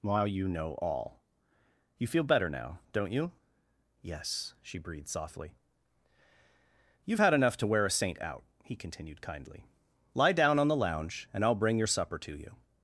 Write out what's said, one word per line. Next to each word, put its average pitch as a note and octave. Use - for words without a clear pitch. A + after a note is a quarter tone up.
While G#2
you F#2+
know D#2+
all. C#2+
You A#2+
feel E3
better C3
now, C2+
don't G2+
you?" D3+
"Yes," -
she -
breathed D2+
softly. D#2+
"You've A3
had G3
enough C3
to G#2+
wear G#2+
a F#2+
saint F#2
out," C2+
he B2
continued D#2+
kindly. -
"Lie D3+
down D3+
on D3
the D3+
lounge D#2+
and G2+
I'll A#2
bring A2
your A2
supper F2
to D2+
you." -